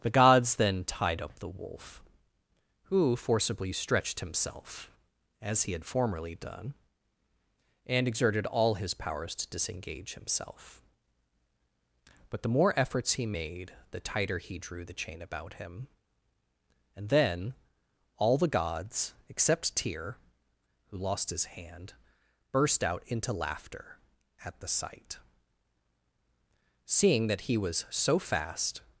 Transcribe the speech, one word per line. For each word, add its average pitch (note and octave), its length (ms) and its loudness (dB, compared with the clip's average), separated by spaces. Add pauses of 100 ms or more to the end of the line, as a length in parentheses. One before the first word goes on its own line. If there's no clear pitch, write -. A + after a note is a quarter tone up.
The - 80 0
gods B2+ 460 8
then F#2+ 280 2
tied E2+ 380 0
up D#2 160 -10
the F2 120 -8
wolf, F#2 520 -12 (840)
who E3 300 4
forcibly G#2 560 0
stretched - 480 0
himself, - 720 -6 (500)
as G#2 220 -2
he G2 100 -2
had E2 120 -6
formerly F2 480 -2
done, F2+ 400 -10 (1120)
and B2+ 220 2
exerted A2 400 2
all A2+ 280 4
his F#2 200 -4
powers D#2+ 400 -6
to - 140 -8
disengage F#2 680 -8
himself; - 680 -8 (1500)
but - 100 -6
the A#2 80 0
more D3+ 300 6
efforts - 340 0
he B2 140 0
made F2 460 -6 (180)
the F#2 80 -8
tighter G2 400 0
he - 180 -8
drew E2+ 260 -8
the F2 100 -12
chain E2 280 -8
about E2 340 -10
him, F#2 320 -10 (1080)
and G2+ 140 -8
then A2 440 2 (640)
all B2 220 4
the E3+ 80 4
gods, E2 680 -2 (160)
except - 460 0
Tyr, E2+ 420 -4 (680)
who G#2 100 -10
lost F#2+ 320 -2
his E2+ 160 -4
hand, E2+ 480 -14 (580)
burst C#3+ 320 2
out F2 220 0
into A#2 280 -2
laughter - 680 -6 (440)
at - 180 -10
the - 60 -8
sight. - 520 -6 (1700)
Seeing B2 400 6
that G#2 140 0
he B2 140 0
was F#2+ 360 0
so - 260 2
fast - 640 -2 (200)